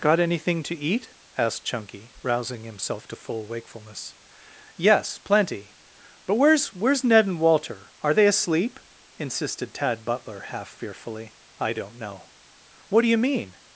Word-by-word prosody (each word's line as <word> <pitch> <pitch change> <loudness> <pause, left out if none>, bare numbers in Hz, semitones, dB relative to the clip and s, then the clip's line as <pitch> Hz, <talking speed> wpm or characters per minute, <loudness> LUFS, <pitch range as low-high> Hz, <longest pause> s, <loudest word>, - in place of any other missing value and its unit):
"Got 155 +2 +5
anything 170 -1 0
to 170 - -5
eat?" 170 - -3 0.2
asked 115 - 0
Chunky, 110 -1 -7
rousing 120 -1 -2
himself 110 -4 -6
to - - -10
full 110 -1 -8
wakefulness. 110 -2 -11 0.6
"Yes, 205 +4 +4
plenty. 185 - 0 0.5
But 200 +3 +1
where's 295 0 +5
where's 255 +8 +1
Ned 225 -4 +7
and 180 -4 -3
Walter? 155 -11 +1
Are 150 0 +2
they 210 - +7
asleep?" 205 0 +2 0.4
insisted - - -5
Tad 115 -1 -2
Butler 120 -4 -6
half - - -8
fearfully. 110 -1 -11 0.2
"I - - -1
don't 105 +5 -9
know." 100 -4 -12 0.6
"What 225 +3 +5
do - - +3
you 230 - +5
mean?" 225 - -1
155 Hz, 150 wpm, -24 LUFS, -, 0.6 s, Ned